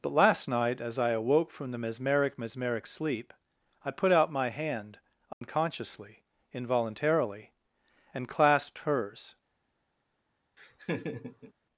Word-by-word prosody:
But - - -4
last - - +6
night, 120 +1 0
as 120 0 -5
I 120 -2 +2
awoke 135 +9 +2
from 135 -4 -9
the 120 - -6
mesmeric 130 +5 0
mesmeric 120 -1 -4
sleep, 135 -7 -3 0.5
I - - -4
put 190 -1 +2
out 160 -3 +6
my 135 -3 0
hand, 115 -7 -6 0.3
unconsciously, 160 +1 -4 0.3
involuntarily, 120 -1 0 0.6
and 125 -2 -6
clasped 145 -2 +4
hers. 140 -10 -3
125 Hz, 105 wpm, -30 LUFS, 115-150 Hz, 0.6 s, last